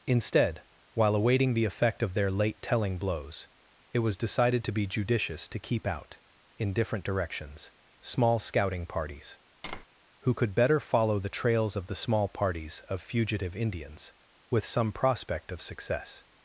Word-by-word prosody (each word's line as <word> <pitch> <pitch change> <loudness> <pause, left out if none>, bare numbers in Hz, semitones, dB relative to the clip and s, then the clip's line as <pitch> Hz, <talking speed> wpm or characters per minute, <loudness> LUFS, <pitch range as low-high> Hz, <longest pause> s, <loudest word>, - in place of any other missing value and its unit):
Instead, 120 -3 +4 0.3
while 105 -2 +4
awaiting 125 +4 +4
the 115 -1 +2
effect 115 +2 0
of 100 -6 -1
their 100 -2 +1
late 105 +2 -1
telling 105 -6 0
blows, 80 -5 -4 0.4
it 120 - +1
was 110 -5 +1
decided 120 +1 +4
to 105 - -2
be 105 -2 -1
judicious 105 +3 0
to - - -7
keep - - -4
out, - - -6 0.4
in 100 -4 -2
different 110 -4 -1
directions, 80 -5 -4 0.3
small 115 -2 +3
scouting 95 -4 +2
parties, - - -6 0.8
who 125 -2 +1
could 115 -6 -1
better 130 +7 +5
follow 110 -5 +2
the 100 0 -5
trails 115 -3 +2
of 100 -3 -5
the 100 - -5
small 105 -3 +3
parties 85 -5 -2
of 95 -1 -3
fugitive 105 -1 -2
Indians 85 -10 -5 0.4
with - - +2
some 115 -3 +4
prospect 130 0 0
of - - -8
success. - - -1
105 Hz, 155 wpm, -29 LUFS, 95-115 Hz, 0.8 s, better